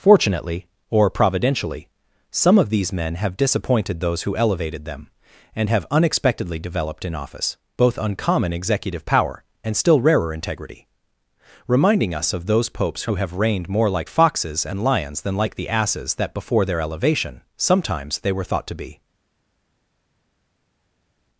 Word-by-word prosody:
Fortunately, 95 - +5 0.2
or 105 -4 +4
providentially, 110 +9 0 0.4
some - - +6
of 105 - +3
these 100 -5 0
men 85 -3 -3
have 95 +1 -4
disappointed 115 -8 +1
those 85 0 -2
who 100 - -3
elevated 85 -9 -1
them, - - -11 0.4
and 110 -1 -1
have 110 -6 +1
unexpectedly 135 - +2
developed 80 -1 -5
in 85 - -5
office 70 -3 -4 0.2
both 125 -1 +3
uncommon 100 -4 0
executive 85 +2 -3
power - - +1 0.2
and 110 -1 -2
still 160 -6 +5
rarer 140 - +3
integrity, 80 - -9 0.8
reminding 130 - +3
us 80 +3 0
of 90 0 -6
those 110 +2 +3
popes - - -4
who 115 - -1
have 95 -2 -4
reigned 100 -2 -1
more 105 +1 +2
like 90 -3 -3
foxes 115 - +2
and 100 +5 -5
lions 75 - 0
than 100 -1 -3
like 110 +2 -1
the - - -7
asses 110 -3 0
that - - -3
before 110 -4 0
their 90 -3 -2
elevation 80 - -1
sometimes 95 - +1
they 100 - -1
were 95 -1 -3
thought - - -3
to - - -7
be. - - -12
100 Hz, 150 wpm, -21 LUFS, 85-115 Hz, 0.8 s, some